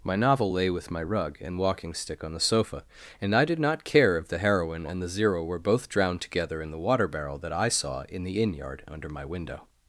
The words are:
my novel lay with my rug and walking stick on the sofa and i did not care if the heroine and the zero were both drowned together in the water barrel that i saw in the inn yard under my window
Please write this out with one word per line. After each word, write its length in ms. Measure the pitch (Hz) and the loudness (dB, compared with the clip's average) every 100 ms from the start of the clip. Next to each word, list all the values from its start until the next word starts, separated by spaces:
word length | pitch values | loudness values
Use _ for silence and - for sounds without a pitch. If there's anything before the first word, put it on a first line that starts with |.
my 120 | 92 | 0
novel 380 | 98 127 135 101 | 2 4 4 2
lay 180 | 90 92 | 2 0
with 200 | 87 - | 0 -4
my 140 | 85 | -6
rug 340 | 82 104 78 71 | -2 -2 -2 -6
and 160 | 78 90 | -8 0
walking 360 | 95 95 82 | 0 0 -6
stick 300 | 82 - 78 | -10 -8 -8
on 80 | 80 | -8
the 80 | 82 | -2
sofa 440 | - 110 107 - - - - - | 2 4 2 -6 -14 -20 -20 -6
and 160 | 101 110 | 0 2
i 80 | |
did 160 | 151 165 | 2 2
not 240 | 147 160 | 0 -2
care 340 | - 147 117 82 | 4 6 8 4
if 100 | 82 | -2
the 100 | 85 | 0
heroine 480 | 101 98 82 80 78 | 2 4 2 -4 -6
and 160 | 90 | -4
the 60 | 90 | -4
zero 360 | 95 107 90 | 2 2 2
were 140 | 82 87 | -2 -2
both 300 | 92 110 - | 2 0 2
drowned 340 | 101 92 90 | 2 2 0
together 400 | - 90 82 80 | -2 -2 -2 -4
in 100 | 78 | -6
the 60 | 80 | -4
water 300 | 92 127 92 | 0 2 2
barrel 300 | 76 71 71 | -2 -6 -8
that 120 | 82 | -6
i 160 | 82 113 | -2 0
saw 360 | - - 65 - | 0 -2 -6 -8
in 160 | 92 | -8
the 180 | 90 95 | -4 0
inn 120 | 110 | 0
yard 300 | 73 67 67 - | -2 -8 -10 -12
under 220 | 76 76 | -12 -10
my 160 | 73 69 | -10 -8
window 440 | 87 80 64 - _ | -8 -8 -12 -16 _